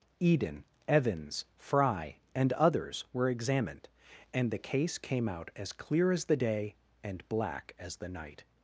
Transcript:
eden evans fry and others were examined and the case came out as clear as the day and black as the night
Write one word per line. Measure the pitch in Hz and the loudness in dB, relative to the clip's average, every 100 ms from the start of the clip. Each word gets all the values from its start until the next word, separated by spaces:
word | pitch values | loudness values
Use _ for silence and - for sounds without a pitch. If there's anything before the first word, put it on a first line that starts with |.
| _ _ | _ _
eden | 175 160 92 73 - _ - | 4 4 2 -6 -14 _ 4
evans | 147 123 82 73 - - | 4 4 -2 -6 -10 -12
fry | _ - 143 139 92 76 - _ | _ 0 4 4 2 -6 -12 _
and | 123 131 | 0 0
others | 127 165 135 71 - - | 6 4 4 -4 -10 -8
were | 127 127 | -2 0
examined | 120 120 135 95 69 - _ - - - | 0 0 0 -2 -6 -18 _ -20 -20 -6
and | 127 120 | -2 0
the | 104 | -2
case | - 135 165 - | -2 -2 -2 -4
came | - 127 113 | -4 -2 -2
out | 85 82 | -4 -10
as | - 98 | -10 -10
clear | - - 151 180 | -12 -2 2 2
as | 175 | 0
the | - 143 | 0 0
day | 117 107 104 - _ _ | 2 0 -4 -10 _ _
and | 104 92 - | -10 -8 -4
black | 110 104 69 - - | -2 -2 -4 -12 -14
as | 87 - | -12 -10
the | 90 | -10
night | 87 76 71 - _ | -10 -12 -16 -20 _